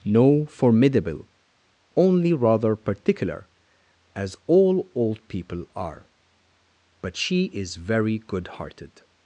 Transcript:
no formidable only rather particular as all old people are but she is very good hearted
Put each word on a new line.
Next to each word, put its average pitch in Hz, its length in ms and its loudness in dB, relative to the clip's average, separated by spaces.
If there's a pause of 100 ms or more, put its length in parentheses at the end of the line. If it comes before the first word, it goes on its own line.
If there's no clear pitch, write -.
no 135 420 4
formidable 117 800 2 (680)
only 175 380 4
rather 113 420 2
particular 101 720 -4 (680)
as 98 220 -8 (100)
all 185 480 2
old 110 320 -4
people 87 380 -10 (100)
are 87 320 -12 (920)
but 92 140 -8
she 180 300 -2
is 98 300 -10
very 110 420 -2
good 95 300 -8
hearted - 560 -18 (220)